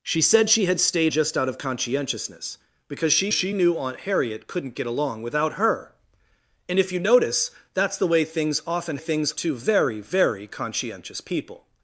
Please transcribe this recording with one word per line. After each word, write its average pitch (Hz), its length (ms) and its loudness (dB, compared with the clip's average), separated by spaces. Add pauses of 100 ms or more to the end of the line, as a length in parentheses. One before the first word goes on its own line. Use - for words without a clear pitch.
She - 180 0
said 220 280 6
she 220 160 4
had 175 140 2
stayed 160 340 2
just 151 280 0
out 135 120 2
of 123 100 -4
conscientiousness 123 1000 -4 (300)
because 151 240 0
she 196 200 2
she 190 180 -2
knew 175 260 2
Aunt 127 240 -6
Harriet 135 460 -2
couldn't 135 280 -6
get 123 120 -4
along 120 340 -2
without 147 320 -2
her! 190 400 0 (760)
And 180 100 2
if 185 120 0
you 180 80 -4
notice, 185 520 2 (220)
that's - 240 0
the 185 100 2
way 165 160 4
things 156 420 -2
often 170 320 -4
things 151 380 -2
to 160 200 -2
very, 131 460 2
very 113 460 0
conscientious 107 720 -8
people. - 460 -8 (160)